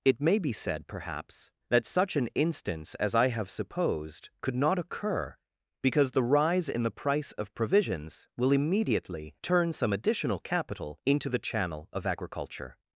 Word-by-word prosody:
It 135 0 +5
may 165 +9 +4
be 155 -9 -1
said, 110 - -3
perhaps, - - -4 0.2
that 120 0 +5
such 185 0 +2
an 135 -5 +2
instance 140 - -1
as 105 0 0
I 115 +2 +6
have 110 -6 -3
supposed 75 0 -3
could 130 -1 -2
not 150 +8 +3
occur, 200 +4 -3 0.5
because 135 0 +4
the 130 - +3
rise 155 +7 +3
in 120 - -1
the 115 - +1
price 145 +4 -1
of 105 0 -7
provisions 115 - +1
will 125 +2 +2
immediately 140 - +1
turn 175 -1 +3
some 110 -9 +1
additional 115 - 0
capital 75 - -4
into 140 +1 +3
the 125 - +1
channel 90 -11 -3
of - - -4
agriculture. 65 +1 -5
130 Hz, 160 wpm, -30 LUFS, 105-160 Hz, 0.5 s, I